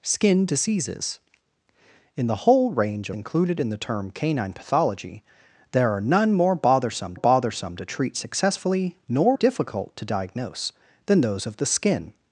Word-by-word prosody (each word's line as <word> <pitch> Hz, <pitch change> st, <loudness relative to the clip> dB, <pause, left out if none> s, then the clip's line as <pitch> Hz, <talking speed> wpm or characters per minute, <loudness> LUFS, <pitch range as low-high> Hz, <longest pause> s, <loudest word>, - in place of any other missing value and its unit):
SKIN 190 Hz, -3 st, +3 dB
DISEASES. 175 Hz, -, -1 dB, 1.0 s
In 125 Hz, -, -1 dB
the 110 Hz, -2 st, -1 dB
whole 250 Hz, +1 st, +5 dB
range 105 Hz, -, -2 dB
included 170 Hz, -, -1 dB
in 115 Hz, -, -2 dB
the 105 Hz, -, -5 dB
term 105 Hz, -4 st, -5 dB
canine 135 Hz, -8 st, -2 dB
pathology -, -, -2 dB, 0.5 s
there 125 Hz, -3 st, +3 dB
are 100 Hz, -1 st, -3 dB
none 195 Hz, -, +3 dB
more 185 Hz, 0 st, +4 dB
bothersome 120 Hz, -, +1 dB
bothersome 115 Hz, -6 st, +1 dB
to 95 Hz, -, -10 dB
treat 130 Hz, +6 st, -4 dB
successfully 190 Hz, -2 st, -1 dB
nor 155 Hz, -, +3 dB
difficult 260 Hz, -1 st, -1 dB
to -, -, -10 dB
diagnose -, -, -5 dB, 0.3 s
than 200 Hz, -6 st, +5 dB
those 100 Hz, -3 st, -2 dB
of 110 Hz, -2 st, -8 dB
the -, -, -3 dB
skin. -, -, +1 dB
130 Hz, 145 wpm, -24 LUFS, -, 1.0 s, whole